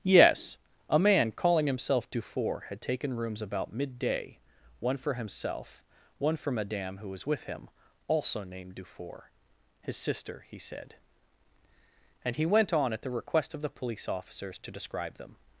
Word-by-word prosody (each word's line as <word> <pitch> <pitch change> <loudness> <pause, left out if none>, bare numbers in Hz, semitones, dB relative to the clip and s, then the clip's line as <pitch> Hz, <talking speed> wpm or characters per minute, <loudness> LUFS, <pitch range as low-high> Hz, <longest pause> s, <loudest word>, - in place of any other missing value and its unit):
"Yes, 185 -1 +9 0.3
a 150 - +6
man 190 - +6
calling 165 +2 +4
himself 130 -2 +1
Dufour 115 -4 -3
had - - -8
taken 130 +1 -2
rooms 115 -2 -3
about 105 -1 -4
midday, 130 0 -2 0.4
one 125 +4 0
for 140 +2 -1
himself, 115 -5 -4 0.3
one 155 +3 +2
for 150 -2 -3
madame 100 -4 -3
who 100 0 -9
was 95 +6 -9
with 150 -1 0
him, - - -9 0.4
also 105 - +1
named 95 0 -11
Dufour 90 -2 -12 0.5
his - - -3
sister, - - -3
he - - -12
said;" - - -6 1.3
and 120 -1 -1
he 155 - +1
went 210 +4 +5
on 145 -8 +3
at 110 - -4
the 130 - -5
request 150 +7 0
of 150 - -7
the 150 - -2
police 120 -5 -5
officers 95 +1 -6
to - - -9
describe - - -5
them. - - -15
125 Hz, 160 wpm, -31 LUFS, 105-150 Hz, 1.3 s, Yes